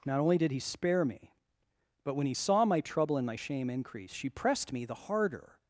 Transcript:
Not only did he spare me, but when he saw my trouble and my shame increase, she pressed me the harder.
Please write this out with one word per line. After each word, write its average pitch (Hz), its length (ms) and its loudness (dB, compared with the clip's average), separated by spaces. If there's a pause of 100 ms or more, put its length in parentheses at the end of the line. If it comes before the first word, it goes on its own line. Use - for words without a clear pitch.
Not 139 140 2
only 170 180 6
did 165 140 2
he 135 80 -2
spare 175 460 0
me, - 280 -6 (680)
but 139 120 -4
when 143 120 0
he 131 60 -2
saw 202 320 4
my 185 160 4
trouble 151 380 0
and 123 80 0
my 113 100 -4
shame 131 360 -4
increase, 120 420 -8
she - 180 -6
pressed - 440 -2
me 120 140 -4
the 117 80 -8
harder. 190 680 -4 (100)